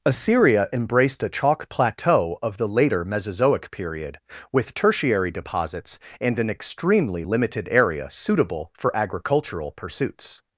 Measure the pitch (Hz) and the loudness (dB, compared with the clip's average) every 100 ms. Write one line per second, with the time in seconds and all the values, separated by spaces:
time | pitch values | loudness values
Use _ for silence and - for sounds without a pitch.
0 | 147 131 - 247 180 104 98 123 113 120 | 0 0 2 4 6 4 2 -2 2 2
1 | 135 - 107 - 139 151 - - 120 - | 2 0 -6 0 0 0 -4 0 0 0
2 | 170 147 85 82 113 101 110 110 143 92 | 2 2 2 -4 -6 -2 0 2 2 2
3 | 87 104 101 92 131 107 - - 87 78 | -2 -4 -4 2 2 2 -4 -8 -6 -6
4 | 76 73 _ - - 131 - - 202 208 | -8 -12 _ -20 -2 0 0 2 2 2
5 | 139 101 90 92 - 90 80 85 - - | 2 2 0 -4 -4 -4 -4 -6 -10 -12
6 | - - 123 117 110 104 - - 170 214 | -14 -4 -2 0 -2 -4 -6 -2 2 2
7 | 127 87 82 113 117 113 90 120 107 78 | 2 -2 -2 0 0 -4 0 2 2 0
8 | 69 - - 202 98 80 80 _ 127 107 | -8 -6 0 0 0 -2 -8 _ -2 0
9 | 107 90 - 147 - 87 73 - - - | -4 -4 0 -2 -2 -8 -8 -10 -12 -6
10 | 135 - - - _ | -6 -6 -16 -16 _